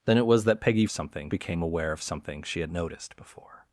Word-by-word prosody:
Then 115 - +6
it 120 - +5
was 115 -1 +6
that 110 -1 +4
Peggy 110 -2 +4
something - - -7
became 85 0 -3
aware 80 -1 -1
of 75 - -6
something - - -7
she 85 - -4
had 80 -1 -4
noticed 85 -2 -7
before. - - -21
85 Hz, 225 wpm, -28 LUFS, 80-115 Hz, -, Then